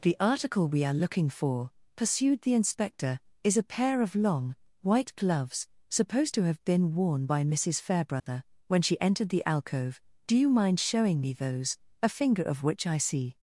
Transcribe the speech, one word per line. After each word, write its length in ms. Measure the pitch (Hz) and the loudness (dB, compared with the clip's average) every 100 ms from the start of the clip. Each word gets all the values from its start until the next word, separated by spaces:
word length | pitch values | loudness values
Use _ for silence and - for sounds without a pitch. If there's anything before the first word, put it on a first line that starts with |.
"The 160 | 175 170 | 0 2
article 480 | 202 277 262 208 160 | 0 0 -2 0 0
we 160 | 147 | 0
are 120 | 143 | 0
looking 340 | 143 175 - 151 | 0 -2 0 -2
for," 400 | - 143 123 127 - - | 0 -2 -2 -6 -12 -20
pursued 460 | - 220 - 269 277 | -6 -4 0 2 2
the 140 | 262 | 2
inspector, 640 | 240 208 - 208 - 135 131 - - | 2 0 -2 -6 -2 -4 -4 -10 -4
"is 120 | 214 | 0
a 140 | 208 202 | 0 0
pair 320 | - 262 262 | -2 0 0
of 140 | 214 | 0
long, 400 | 202 208 151 127 127 - _ | 0 2 0 -2 -8 -18 _
white 320 | 185 233 269 | 0 2 0
gloves, 520 | - 185 160 131 - - - _ | -2 0 0 -2 -8 -10 -18 _
supposed 440 | - 214 240 302 | -2 0 0 0
to 100 | - | 0
have 200 | 170 160 | 0 0
been 300 | - 180 175 | 0 2 2
worn 320 | 160 185 139 135 | 0 0 0 0
by 160 | 147 | 0
Missus 360 | 147 151 175 156 | 0 0 -2 -4
Fairbrother 640 | - 180 151 131 - 127 - - _ | -2 -2 0 -6 -6 -10 -10 -20 _
when 140 | 185 | 0
she 180 | 160 175 | 2 0
entered 300 | 185 196 196 | 0 0 0
the 160 | 175 | 0
alcove. 560 | - 151 - 139 127 131 - - | 0 -2 -2 -4 -4 -8 -20 -18
Do 100 | - | 0
you 140 | 233 277 | 2 4
mind 300 | 247 196 180 | 4 2 0
showing 420 | - 226 220 156 | 0 0 2 0
me 120 | 135 | -2
those, 440 | 131 135 127 131 - - - | -4 -4 -4 -6 -8 -14 -2
a 80 | 226 | -2
finger 320 | - 277 196 | 0 0 2
of 220 | 160 139 | 0 0
which 240 | 143 - 175 | 0 -2 -2
I 100 | 156 | -2
see?" 380 | - 139 127 - _ | 0 -2 -4 -10 _